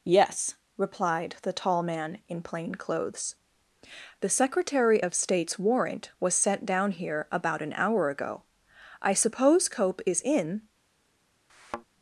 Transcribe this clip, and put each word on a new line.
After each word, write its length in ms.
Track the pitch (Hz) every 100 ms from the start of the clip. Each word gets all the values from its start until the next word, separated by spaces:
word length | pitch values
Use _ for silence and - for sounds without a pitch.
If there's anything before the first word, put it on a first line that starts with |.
"Yes," 520 | - 185 - - - - _ -
replied 580 | 196 - 180 165 170 -
the 100 | 190
tall 300 | 180 190 175
man 400 | 170 165 156 175 _
in 140 | 170
plain 320 | 170 170 165
clothes. 640 | 180 - 165 - - - - _ _ _ _ - - - -
"The 120 | 196
Secretary 720 | - 262 359 359 277 233 214
of 120 | 180
State's 460 | - - 185 165 -
warrant 540 | 196 247 165 - - _
was 140 | 180
sent 300 | - 208 202
down 280 | 202 185 202
here 340 | 175 165 151 -
about 280 | - 170 151
an 120 | 151
hour 360 | - 190 220 147
ago. 340 | 143 120 - _ _ _ - - -
I 100 | -
suppose 540 | 196 226 233 269 339 -
Cope 340 | - 190 185 -
is 140 | 170
in?" 480 | 247 294 156 208 - _ _ _ _ _ _ _ _ - - - - _